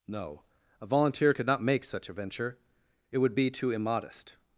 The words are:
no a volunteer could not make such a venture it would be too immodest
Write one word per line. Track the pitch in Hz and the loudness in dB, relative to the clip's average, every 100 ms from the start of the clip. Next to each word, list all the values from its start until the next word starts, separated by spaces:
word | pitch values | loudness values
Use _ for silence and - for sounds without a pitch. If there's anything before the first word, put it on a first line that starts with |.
| - | -8
no | 104 82 73 _ _ _ _ | -8 -8 -12 _ _ _ _
a | |
volunteer | 107 139 147 - 147 | 0 2 4 4 4
could | 135 120 | 4 0
not | 139 | 2
make | 113 135 | 2 0
such | - 98 - | -2 -8 -8
a | |
venture | 92 98 - 120 - _ _ _ _ _ | -8 -8 -6 -8 -8 _ _ _ _ _
it | 131 | 2
would | 127 | 2
be | 120 131 | 4 0
too | 127 131 | 0 -2
immodest | 110 107 113 - - - - _ | 0 0 -2 -4 -14 -18 -20 _